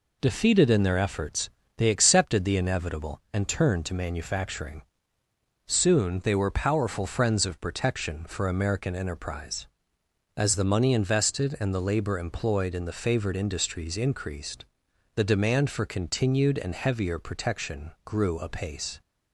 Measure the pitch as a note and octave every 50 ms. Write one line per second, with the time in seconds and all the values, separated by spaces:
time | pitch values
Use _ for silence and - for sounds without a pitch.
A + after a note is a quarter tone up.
0 | _ _ _ _ - C3 - - - A3+ A#3 G3 D#3 A#2 A2+ G#2 G2 F#2 F2+ F#2
1 | G2 - - - D#2 D2 - - - - _ _ _ _ _ - A2+ A2+ G#2 -
2 | - - - F#3 F3+ _ - G#2 F2+ G2+ G2 F#2+ F2+ F2+ F#2 F2+ F2 F2 E2 D#2
3 | D2+ D2+ D2 - _ _ - G#2 G2 - - - F3 C#3 G2 E2+ D#2+ - F#2+ F2+
4 | F2+ F2 F2 E2+ - - G2+ F#2+ F#2+ - - - - D2+ D2+ D2 - _ _ _
5 | _ _ _ _ _ _ _ _ _ _ _ _ _ - - - - F3+ F3+ C#3+
6 | G2 F2 F2+ F#2+ - A2+ G#2 G2 G2 G2 - - - C#3 D3+ D#3+ B2+ G#2 - -
7 | G2 - - - B2 A#2 A2 G2+ - F#2+ E2+ _ - E2+ - - - B2+ - -
8 | - - D#2 D2+ D#2+ - - - G2+ F#2 F2+ F#2+ G2 G2+ G2+ G2 - G2 F2+ F2+
9 | F#2 F#2 F2 - - - - - C#2+ - - - - - _ _ _ _ _ _
10 | _ _ _ _ _ _ _ - G#2+ G2+ - G2+ G2 G2 G2+ A2 B2 C3 C3 A2+
11 | G2+ F#2 A2 G#2+ - - - - C#3 C3+ C#3+ - G#2 G2 F#2 F#2 F2+ G2 G#2 A2+
12 | G#2 G2+ G2 F2 E2+ E2 - - - A#2 G#2 G2 F#2 F#2 F2+ F2 F2 E2+ - -
13 | - A#2+ A#2+ A#2+ G#2 G2 F2 F#2 G2+ G#2 F#2+ E2+ - - - F2+ D#2+ E2 E2 G2
14 | A#2+ C#3 C3 - - E2 D2 D2 - - - - - _ _ _ _ _ _ _
15 | _ _ _ - G#2+ F#2+ A2 G2 G2+ A2 B2 C#3 C#3+ C3+ - - G#2+ - - G2+
16 | F2 D#2+ - - C3 C3 C3 C3+ C#3 C#3+ C#3 C#3 - F2+ F2 - - C3+ B2+ A2+
17 | G2+ F2 E2+ D#2+ - - A#2+ - - A#2+ A2+ - - - D#2+ C#2+ D2 D#2+ - _
18 | _ - - G#2+ G#2 F2+ E2 E2 E2 D#2 - - G2 D#2+ D2 - - - - -
19 | _ _ _ _ _ _